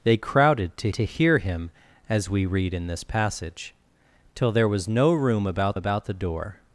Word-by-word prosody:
They 115 0 +5
crowded 140 - +3
to 110 - -2
to 110 - -1
hear 160 - +3
Him, 85 -4 -6 0.4
as 105 -4 -1
we 100 -1 0
read 95 0 -2
in 85 -1 -5
this 85 0 -7
passage," 95 - -4 0.6
till 120 -3 +1
there 115 -1 +4
was 100 -3 -2
no 130 +9 +4
room 120 -10 +1
about 100 +1 -1
about 100 +1 -3
the 105 - -6
door." 90 +1 -7
100 Hz, 185 wpm, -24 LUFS, 95-115 Hz, 0.6 s, They